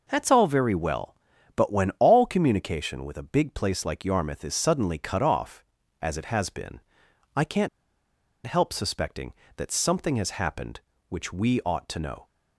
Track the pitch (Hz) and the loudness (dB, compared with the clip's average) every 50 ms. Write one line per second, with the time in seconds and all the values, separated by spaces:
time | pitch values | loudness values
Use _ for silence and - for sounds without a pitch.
0 | _ _ - 285 - - 269 247 214 160 139 135 127 117 101 82 82 82 69 55 | _ _ -4 -2 4 6 6 6 6 6 4 2 4 4 2 2 0 0 -2 -2
1 | 50 - _ _ _ _ _ _ _ _ _ - - - 101 101 95 95 - _ | -4 -10 _ _ _ _ _ _ _ _ _ 0 2 2 4 2 2 2 2 _
2 | 120 156 220 247 247 - - 190 170 135 107 92 - - 87 76 - - - 65 | 6 8 8 8 6 4 2 2 4 4 4 2 0 -2 -6 -6 -4 -6 -8 -8
3 | 67 71 73 76 73 - - 139 156 139 _ - 110 98 92 - - 87 78 - | -8 -10 -10 -10 -12 -2 0 0 0 0 _ -4 -2 -2 -2 -2 -4 -6 -6 -4
4 | - 95 95 92 80 76 71 - - 73 - - - 156 165 143 107 87 80 76 | -2 -2 0 0 0 -2 -6 -8 -8 -6 -6 -2 0 0 0 2 0 -2 -2 -4
5 | - - - 98 127 156 110 64 57 - - - _ _ _ _ _ _ _ _ | -6 -4 -2 0 2 2 0 0 -2 -8 -14 -20 _ _ _ _ _ _ _ _
6 | - 80 73 78 73 - 117 107 95 - _ - 50 - - - _ _ _ _ | -6 -6 -6 -6 -6 -4 -2 -2 -2 -4 _ -12 -12 -12 -14 -18 _ _ _ _
7 | _ _ _ _ _ _ _ 139 156 _ - 202 208 196 _ _ _ _ _ _ | _ _ _ _ _ _ _ -4 -4 _ 0 -2 -2 -2 _ _ _ _ _ _
8 | _ _ _ _ _ _ _ _ - 127 - 175 170 - - - 107 - - - | _ _ _ _ _ _ _ _ -12 -2 0 0 0 0 -2 -6 -6 -6 -4 -4
9 | 85 71 _ - 65 62 - _ _ - _ - 71 - - - - 160 180 180 | -6 -6 _ -10 -12 -12 -12 _ _ -20 _ -10 -8 -4 -4 -2 0 0 0 0
10 | - 175 139 113 95 - - - 95 80 - - 62 57 - - _ _ _ _ | 0 -2 0 0 -2 -4 -4 -2 -4 -4 -4 -6 -10 -10 -12 -16 _ _ _ _
11 | _ _ - 87 - - - 90 107 123 127 113 - 90 85 76 - - - 87 | _ _ -8 -8 -8 -8 -4 -2 0 0 0 0 0 -2 -4 -4 -6 -8 -8 -6
12 | 78 71 55 50 - _ _ _ _ _ _ | -6 -6 -8 -10 -16 _ _ _ _ _ _